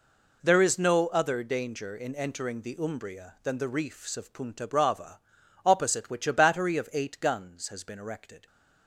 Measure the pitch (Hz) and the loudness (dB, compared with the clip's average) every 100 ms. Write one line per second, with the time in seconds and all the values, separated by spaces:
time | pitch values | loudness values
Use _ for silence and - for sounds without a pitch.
0 | _ _ _ _ 156 180 190 - 180 170 | _ _ _ _ 4 6 6 4 4 4
1 | 170 165 151 123 117 131 123 113 101 107 | 4 0 0 -2 -2 -4 -4 -8 -10 -10
2 | 123 143 143 135 127 117 117 143 160 139 | -10 -6 -6 -4 -6 -6 -8 -6 -6 -4
3 | 104 92 92 _ 135 131 135 135 143 - | -8 -12 -18 _ -6 -4 -2 -2 -6 -10
4 | - - - - - - 117 143 143 104 | -10 -10 -12 -12 -10 -8 -2 2 2 0
5 | 82 - _ _ _ _ 185 190 131 117 | -8 -20 _ _ _ _ 4 4 2 -2
6 | - 123 147 139 156 165 180 160 - 151 | -4 -4 0 6 6 6 -2 -2 -4 -6
7 | 139 - 151 113 90 87 - 98 - 104 | -6 -2 -2 -2 -8 -14 -12 -12 -14 -12
8 | 104 107 - - _ _ _ _ | -10 -12 -14 -20 _ _ _ _